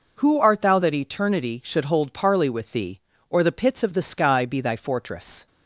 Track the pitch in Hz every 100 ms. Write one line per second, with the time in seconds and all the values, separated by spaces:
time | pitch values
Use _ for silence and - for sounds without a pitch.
0 | _ - 294 302 220 208 202 190 175 147
1 | 135 - 202 190 123 117 - 165 139 160
2 | 143 - 196 196 143 113 - 120 92 95
3 | _ _ _ 175 170 - 254 - 208 175
4 | - - 151 131 123 135 127 113 - 123
5 | - 85 - - - _